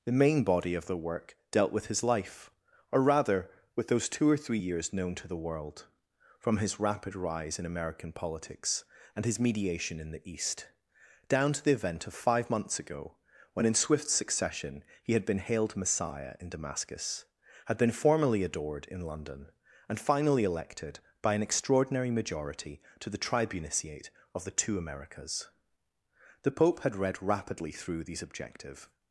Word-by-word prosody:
The 120 Hz, -, -3 dB
main 140 Hz, +2 st, +6 dB
body 90 Hz, -3 st, +2 dB
of 85 Hz, 0 st, -4 dB
the 95 Hz, -, -2 dB
work 85 Hz, +1 st, -7 dB, 0.2 s
dealt -, -, +4 dB
with -, -, -2 dB
his -, -, 0 dB
life, -, -, 0 dB, 0.4 s
or 135 Hz, -, +5 dB
rather 130 Hz, -10 st, +4 dB, 0.2 s
with -, -, -1 dB
those 120 Hz, -1 st, +2 dB
two 150 Hz, -, +4 dB
or 150 Hz, -, +6 dB
three 140 Hz, -7 st, -2 dB
years 90 Hz, -5 st, -2 dB
known 90 Hz, -2 st, -2 dB
to -, -, -10 dB
the 90 Hz, -2 st, -6 dB
world, 80 Hz, -2 st, -8 dB, 0.5 s
from 115 Hz, -3 st, +1 dB
his 105 Hz, -2 st, -1 dB
rapid 105 Hz, -1 st, -1 dB
rise 80 Hz, -4 st, -4 dB
in 85 Hz, -, -6 dB
American 85 Hz, -1 st, -6 dB
politics 80 Hz, -2 st, -3 dB, 0.3 s
and 105 Hz, +2 st, -4 dB
his 120 Hz, -1 st, +1 dB
mediation 95 Hz, -9 st, 0 dB
in 80 Hz, 0 st, -10 dB
the 80 Hz, -, -10 dB
East -, -, -3 dB, 0.6 s
down 140 Hz, +2 st, +4 dB
to 145 Hz, +1 st, -4 dB
the 145 Hz, -, +7 dB
event 90 Hz, -10 st, -3 dB
of -, -, -10 dB
five 120 Hz, 0 st, +2 dB
months 110 Hz, -4 st, 0 dB
ago, -, -, -11 dB, 0.4 s
when -, -, +1 dB
in 110 Hz, 0 st, +4 dB
swift 150 Hz, +6 st, +5 dB
succession 75 Hz, -, +1 dB, 0.2 s
he 115 Hz, -, 0 dB
had 115 Hz, -, +3 dB
been 100 Hz, -, +1 dB
hailed 110 Hz, +1 st, 0 dB
Messiah 95 Hz, -2 st, -1 dB
in 90 Hz, -, -12 dB
Damascus, 75 Hz, -6 st, -5 dB, 0.4 s
had -, -, -1 dB
been 120 Hz, -1 st, +5 dB
formally 125 Hz, -5 st, +4 dB
adored 75 Hz, -4 st, -5 dB
in 95 Hz, -1 st, -9 dB
London, 75 Hz, -4 st, -10 dB, 0.4 s
and 110 Hz, 0 st, -3 dB
finally 145 Hz, -4 st, +4 dB
elected 85 Hz, -4 st, -5 dB, 0.2 s
by 105 Hz, -2 st, +4 dB
an 105 Hz, -, +1 dB
extraordinary 130 Hz, +2 st, +3 dB
majority 75 Hz, -9 st, -4 dB, 0.2 s
to -, -, -7 dB
the -, -, -5 dB
Tribuniciate 75 Hz, -1 st, -1 dB, 0.3 s
of -, -, -7 dB
the -, -, -8 dB
two 105 Hz, -4 st, +2 dB
Americas. 70 Hz, -5 st, -7 dB, 0.9 s
The 140 Hz, -, +2 dB
Pope 160 Hz, +4 st, +4 dB
had -, -, +1 dB
read 95 Hz, 0 st, -2 dB
rapidly 95 Hz, -5 st, -2 dB
through 80 Hz, -2 st, -6 dB
these -, -, -7 dB
objective -, -, -12 dB
100 Hz, 170 wpm, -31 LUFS, 85-120 Hz, 0.9 s, the